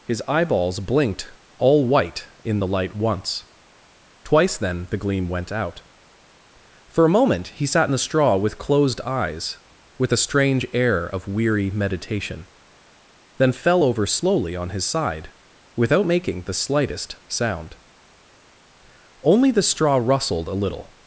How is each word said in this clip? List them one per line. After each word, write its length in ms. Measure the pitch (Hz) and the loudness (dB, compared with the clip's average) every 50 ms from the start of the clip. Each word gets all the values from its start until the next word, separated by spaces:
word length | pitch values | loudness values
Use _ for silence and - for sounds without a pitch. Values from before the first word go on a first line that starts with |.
| _ | _
His 200 | - 117 107 - | -4 -6 -6 -2
eyeballs 520 | - 139 160 170 165 131 113 104 107 95 104 | -2 0 0 2 2 2 0 0 0 -2 -4
blinked 540 | 98 90 117 147 147 110 92 - - - - - _ _ _ | -4 0 0 2 2 0 -2 -6 -10 -14 -18 -20 _ _ _
all 300 | - 120 127 147 151 139 | 2 4 4 4 4 4
white 400 | 117 139 139 92 85 - - - - - - - | 4 2 2 2 0 -6 -12 -14 -14 -20 -10 -4
in 160 | 117 107 104 | -2 -2 0
the 100 | 98 92 | 0 0
light 280 | 98 95 95 92 95 | 0 -2 -2 -2 -4
once, 500 | 104 107 113 104 98 92 - - - - - - _ _ _ _ - _ _ _ _ _ _ _ _ _ | -2 -2 -2 -2 -2 -6 -8 -8 -8 -12 -16 -20 _ _ _ _ -20 _ _ _ _ _ _ _ _ _
twice 320 | - 151 156 175 190 - | 2 4 4 4 2 0
then 300 | - - 92 90 87 90 - | -4 -4 -4 -4 -4 -4 -6
the 60 | - | -6
gleam 320 | 95 101 101 98 95 92 87 | -4 -2 -2 -2 -2 -2 -2
went 240 | 90 90 87 - | -4 -6 -6 -6
out. 300 | 98 110 104 87 - - - - _ _ _ _ _ _ _ _ _ _ _ _ _ - _ _ _ - _ - | -6 -6 -6 -6 -8 -14 -20 -20 _ _ _ _ _ _ _ _ _ _ _ _ _ -20 _ _ _ -20 _ -4
For 160 | - - 165 | 2 4 4
a 120 | 160 180 | 6 6
moment 320 | 220 269 226 113 87 90 - | 4 4 4 2 0 -4 -10
he 180 | - - 147 | -6 -4 -4
sat 220 | 139 - 170 131 110 | 0 2 0 2 2
in 40 | |
the 80 | 139 127 | 0 -2
straw 380 | - - - 156 147 127 98 | -2 -2 0 2 4 4 4
with 220 | 95 101 107 - - | 2 2 -2 -4 -4
closed 420 | - - 143 143 147 135 117 - | -2 0 2 2 2 2 0 -4
eyes 580 | - 120 131 127 104 80 78 82 - - - - _ _ - _ _ _ _ | -8 -6 -4 -4 -4 -4 -6 -8 -10 -10 -12 -14 _ _ -20 _ _ _ _
with 160 | - 127 120 | -4 -2 0
a 140 | 123 - - | 0 -2 -2
strange 380 | - - 143 135 135 135 127 120 - | 0 2 2 2 4 2 0 -2 -2
air 320 | - 123 123 120 104 85 85 | -2 0 2 2 0 0 -2
of 220 | 85 - 92 - | -4 -8 -8 -6
weary 420 | 98 98 110 113 110 110 104 98 98 | -4 -2 0 0 0 2 0 0 -2
meditation, 800 | 95 104 101 98 95 87 - - 110 101 - - 87 80 80 - _ _ _ _ _ _ _ _ _ _ _ _ _ _ _ _ _ | -2 -2 -2 -2 -2 -6 -6 -6 -6 -6 -6 -8 -10 -12 -14 -18 _ _ _ _ _ _ _ _ _ _ _ _ _ _ _ _ _
then 140 | - 135 131 | 2 2 2
fell 320 | 123 - - 170 180 180 | 2 0 0 2 4 4
over 240 | 156 127 113 110 104 | 4 2 2 0 0
slowly 500 | 98 - - - 180 202 156 95 85 87 | -2 -2 -2 0 0 0 0 0 -2 -4
on 140 | 90 90 95 | -6 -6 -6
his 160 | 101 98 90 | -6 -6 -6
side 440 | - - 160 156 107 80 78 78 - - _ _ _ _ _ _ _ _ | -4 -4 -2 -4 -4 -6 -6 -12 -16 -20 _ _ _ _ _ _ _ _
without 300 | - 117 113 143 180 208 | -2 2 4 4 2 4
making 380 | 165 175 180 175 - 87 90 90 | 2 0 0 0 -2 -6 -4 -6
the 100 | - 90 | -6 -6
slightest 640 | - - - 139 147 139 - - - - - - - _ | -6 -4 -2 0 0 0 -2 -4 -10 -10 -14 -16 -20 _
sound. 480 | _ - - 120 113 95 82 80 82 - - _ _ _ _ _ _ _ _ _ _ _ _ _ _ _ _ _ _ _ _ - - - - _ _ _ - - | _ -6 -4 -4 -4 -4 -6 -10 -14 -16 -20 _ _ _ _ _ _ _ _ _ _ _ _ _ _ _ _ _ _ _ _ -20 -20 -20 -20 _ _ _ 0 4
Only 260 | 147 185 233 269 269 | 4 6 6 6 4
the 140 | 226 208 180 | 4 2 0
straw 340 | - - - 156 147 139 | 0 0 0 2 2 2
rustled 500 | 131 117 117 135 131 - - 95 82 82 | 2 4 2 2 0 0 -2 -2 -2 -2
a 60 | 80 92 | -2 -2
little. 400 | 98 101 92 78 - - - - _ _ | -2 -2 -2 -4 -6 -12 -16 -20 _ _